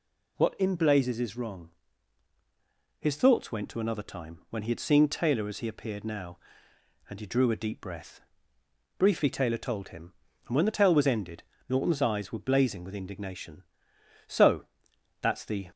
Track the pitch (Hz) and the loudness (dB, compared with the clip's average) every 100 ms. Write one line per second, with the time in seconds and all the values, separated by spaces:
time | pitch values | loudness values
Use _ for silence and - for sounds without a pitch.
0 | _ _ _ _ 156 - 190 180 160 143 | _ _ _ _ 0 2 -2 2 4 4
1 | 123 113 117 113 117 95 82 _ _ _ | 2 -2 -4 -4 -8 -8 -14 _ _ _
2 | _ _ _ _ _ _ _ _ _ _ | _ _ _ _ _ _ _ _ _ _
3 | 151 - 262 247 - 107 107 - 113 104 | -4 4 4 4 0 -6 -4 -4 -4 -4
4 | - 90 80 82 _ 113 107 117 - 147 | -6 -10 -10 -14 _ -6 -4 -4 2 4
5 | 147 - 165 120 104 101 113 - 113 104 | 4 2 0 0 -2 -4 -6 -6 -8 -6
6 | 110 107 90 87 _ - _ _ _ _ | -6 -6 -8 -12 _ -20 _ _ _ _
7 | - 104 104 123 127 107 110 - 95 85 | -14 -10 -2 0 2 0 -4 -6 -10 -10
8 | - - _ _ _ _ _ _ _ _ | -12 -20 _ _ _ _ _ _ _ _
9 | 196 180 139 - 127 117 - 104 92 85 | 2 4 -2 0 0 0 -2 -4 -6 -14
10 | 85 _ _ _ - 127 202 - 196 156 | -16 _ _ _ -2 0 2 4 4 6
11 | 139 117 95 85 _ _ - 131 180 139 | 4 0 -4 -12 _ _ -4 0 0 0
12 | 123 104 101 110 113 135 127 95 90 98 | 0 0 -4 -6 0 2 2 -2 -8 -8
13 | 92 95 98 92 - 82 _ _ _ _ | -8 -6 -8 -8 -12 -16 _ _ _ _
14 | _ _ _ - 180 82 - _ _ _ | _ _ _ 4 6 6 -6 _ _ _
15 | _ _ 113 107 - 104 90 | _ _ -4 -4 -6 -6 -6